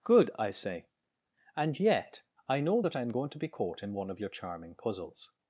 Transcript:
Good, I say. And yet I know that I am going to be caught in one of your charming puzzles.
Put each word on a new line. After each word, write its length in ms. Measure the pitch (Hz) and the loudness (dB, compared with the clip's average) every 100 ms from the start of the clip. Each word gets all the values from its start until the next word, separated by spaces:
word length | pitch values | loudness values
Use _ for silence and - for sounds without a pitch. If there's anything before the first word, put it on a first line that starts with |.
Good, 280 | - 233 165 - | 8 8 6 2
I 120 | 107 | -2
say. 380 | - 101 85 - _ _ _ _ _ - | 0 -4 -6 -12 _ _ _ _ _ -10
And 240 | - 156 143 | -2 0 2
yet 440 | 208 131 - - _ _ - | 4 4 0 -18 _ _ -2
I 120 | 139 | 0
know 220 | 151 226 | 2 2
that 180 | 175 | 0
I 60 | 135 | 0
am 80 | 120 | -2
going 200 | 120 139 | -2 -4
to 80 | 151 | -6
be 80 | 156 | -8
caught 360 | - 92 - | -4 -4 -4
in 100 | 101 | -6
one 180 | 101 95 | -6 -6
of 80 | 95 | -6
your 100 | 101 | -8
charming 480 | - 92 85 82 - | -8 -10 -10 -12 -6
puzzles. 560 | 113 95 80 - - _ | -6 -4 -8 -12 -16 _